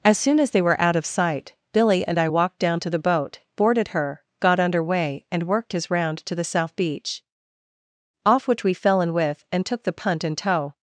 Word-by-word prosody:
As 210 0 +6
soon 285 +2 +3
as 285 -5 +2
they 200 - +4
were 170 -1 +3
out 170 0 +4
of 165 -2 0
sight, 170 -7 -2 0.2
Billy 215 -4 +4
and 170 - -2
I 165 -1 +3
walked 170 +3 +1
down 170 -2 0
to 170 - -5
the 170 - 0
boat, 165 -4 -1 0.2
boarded 220 +1 +2
her, 150 -4 -4 0.2
got 180 -1 +4
under 175 -2 +2
way, 160 -5 -2
and 175 -1 -1
worked 210 +5 -2
his 175 -2 -3
round 165 -3 -1
to 175 - -7
the 170 - -2
south 165 -1 -2
beach, 170 -7 -4 1.0
off 250 +6 +4
which 245 -3 +1
we 190 -2 +2
fell 190 0 +2
in 170 -1 -1
with 150 -3 -1
and 180 +1 -1
took 240 +1 -4
the 185 - -2
punt 175 -3 -3
in 160 -2 -2
tow. 155 -4 -1
175 Hz, 225 wpm, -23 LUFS, 165-195 Hz, 1.0 s, As